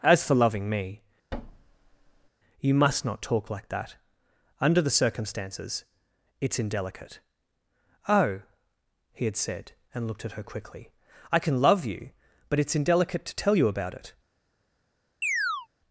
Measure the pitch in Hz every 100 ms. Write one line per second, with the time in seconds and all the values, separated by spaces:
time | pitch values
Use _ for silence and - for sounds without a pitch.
0 | 147 170 - 131 117 104 101 107 95 101
1 | _ _ _ - - - _ _ _ _
2 | _ _ _ _ _ _ 139 139 143 -
3 | 123 95 - 113 - 101 - 98 101 -
4 | _ _ _ _ _ _ 143 170 147 -
5 | 120 - 107 - 95 - 92 - _ _
6 | _ _ _ _ 135 - 107 104 92 -
7 | - - _ _ _ _ _ _ _ _
8 | - 208 131 95 - _ _ _ _ _
9 | _ - 117 - - 90 - - _ 123
10 | 113 107 110 - 101 110 - - - _
11 | _ - - 165 160 127 139 196 131 90
12 | - _ _ _ _ 147 147 151 147 175
13 | 180 175 - - 202 208 117 101 90 -
14 | - _ _ _ _ _ _ _ _ _
15 | _ _ 1077 1047 1077 1077 932 _ _